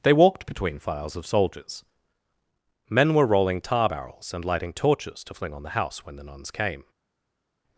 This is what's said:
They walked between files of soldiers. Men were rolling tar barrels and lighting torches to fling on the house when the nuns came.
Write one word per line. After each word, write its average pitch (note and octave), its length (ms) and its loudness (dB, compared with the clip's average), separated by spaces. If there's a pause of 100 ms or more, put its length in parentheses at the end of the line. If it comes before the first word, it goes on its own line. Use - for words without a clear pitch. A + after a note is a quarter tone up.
They C#3+ 100 6
walked E3+ 320 6
between D#2 340 -4
files D2+ 360 -8
of E2 120 -8
soldiers. F2+ 560 0 (1040)
Men C#3+ 240 4
were D3 140 6
rolling F#2+ 340 2
tar A#2 280 0
barrels - 460 -6
and F2 120 -8
lighting F2 280 -4
torches - 520 -2
to - 100 -16
fling D2+ 220 -10
on C#2+ 80 -12
the D2+ 80 -12
house - 340 -6
when D2 120 -16
the C2+ 60 -16
nuns C#2+ 280 -16
came. E2 340 -6 (920)